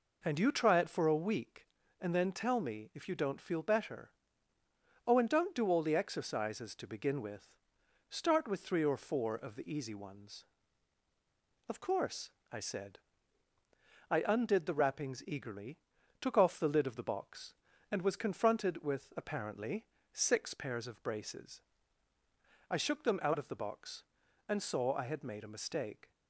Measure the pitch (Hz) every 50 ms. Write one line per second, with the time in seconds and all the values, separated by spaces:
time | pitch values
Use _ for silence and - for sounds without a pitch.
0 | _ _ _ _ - 170 147 151 196 277 294 - - 220 185 170 165 - - -
1 | 165 156 156 156 165 208 220 139 - _ _ - - _ _ _ _ _ _ _
2 | - 175 170 180 180 190 185 - - 240 254 240 175 120 107 107 107 - _ -
3 | - - 180 - 156 139 135 - - - 175 160 151 - 214 220 196 - 123 120
4 | 113 - _ _ _ _ _ _ _ _ _ _ _ _ _ _ _ _ _ _
5 | _ - 240 254 240 220 302 311 349 392 349 254 226 190 175 165 156 156 151 165
6 | 196 - - 160 135 - - 113 107 107 107 - 120 101 - - - 101 110 101
7 | 101 143 139 143 107 101 104 101 - _ _ _ _ _ _ _ _ _ _ _
8 | _ _ - - - 339 311 320 311 233 196 170 - - 185 165 156 147 135 120
9 | - - 165 139 113 110 110 - - 120 104 127 - - 151 151 123 113 107 101
10 | 101 95 98 101 101 101 - - - _ _ _ _ _ _ _ _ _ _ _
11 | _ _ _ _ _ _ _ _ _ _ _ _ _ - 220 - - - 381 370
12 | - 117 - - - - _ _ _ _ - 110 - - - 101 98 101 92 -
13 | _ _ _ _ _ _ _ _ _ _ _ _ _ _ _ _ _ _ - -
14 | - _ 175 160 - 208 208 240 240 - 202 185 151 165 160 143 143 135 135 -
15 | 147 131 131 - - - 147 135 - 120 101 101 101 123 160 _ _ _ _ _
16 | _ _ _ _ - 262 - 226 190 170 - - 170 147 147 151 139 131 117 117
17 | 101 - 104 98 - _ - - - - - _ _ _ _ _ _ _ 233 190
18 | 170 196 190 - - 214 180 - - 226 226 220 - 185 160 - - 147 139 135
19 | - - - - - - 156 131 107 107 104 104 101 113 170 220 _ _ _ _
20 | _ _ _ - - - 254 - - - - - - 139 123 120 113 123 110 -
21 | _ 123 110 107 101 - - - - - - - _ _ _ _ _ _ _ _
22 | _ _ _ _ _ _ _ _ _ _ _ _ _ _ 185 160 - - 294 -
23 | - 254 196 185 - 147 160 147 - - 127 - 113 104 - _ - - - -
24 | _ _ _ _ _ _ _ _ _ - 214 208 - - - 143 123 127 139 139
25 | 127 120 156 151 - 127 104 107 101 104 107 107 - - - 160 123 107 - _
26 | - _ _ _ _